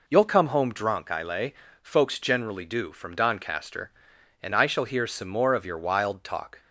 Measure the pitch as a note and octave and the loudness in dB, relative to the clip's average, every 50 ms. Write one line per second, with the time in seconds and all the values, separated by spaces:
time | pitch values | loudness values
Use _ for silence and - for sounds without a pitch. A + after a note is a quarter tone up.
0 | _ _ C#3+ F#3+ G#3+ G#3 - G3 E3 C#3 C3+ D3 C3+ B2 A2 - G#2 A2 G#2+ F2 | _ _ 6 6 6 8 4 4 4 6 2 2 2 0 -2 0 0 0 0 0
1 | D#2 - E2+ D#2+ E2 E2+ E2+ F#2 A2+ C#3+ - - - - - _ _ - - D#3 | -2 -4 -6 -4 -4 -4 -4 -4 -4 -6 -8 -14 -20 -20 -20 _ _ 2 4 4
2 | C#3 - - - - - B2+ B2 A#2 A2 G2+ F#2 F2 E2 A2+ A#2+ G2+ D#2 - - | 4 4 0 -6 0 0 0 0 0 -4 -6 -8 -8 -6 -4 -4 -4 -6 -10 -14
3 | - F2 F2 - A2+ A#2 A2 F#2+ - - D#2 D2+ - - - F2 F#2+ - _ _ | -14 -12 -2 0 0 0 0 -2 -6 -6 -6 -6 -8 -8 -10 -10 -10 -10 _ _
4 | _ - - _ - _ _ _ - F#2 G#2 G#2+ C3 C#3+ - D#3 B2+ A2+ C3 B2+ | _ -20 -20 _ -20 _ _ _ -8 0 2 2 2 2 2 -2 -2 -2 -2 -2
5 | A#2+ A2+ - - G2 F#2 G2 A2 B2+ C3 C3 A2 F2 F#2 E2+ D#2+ E2 F2 F#2+ G2+ | -2 -2 -4 -8 -8 -6 -2 0 2 2 0 0 -2 -6 -10 -6 -2 0 0 2
6 | G#2 G2+ G2 F#2+ _ - F#2 D#2+ D#2 - - - _ _ | 2 0 -4 -6 _ -8 -8 -8 -8 -10 -20 -20 _ _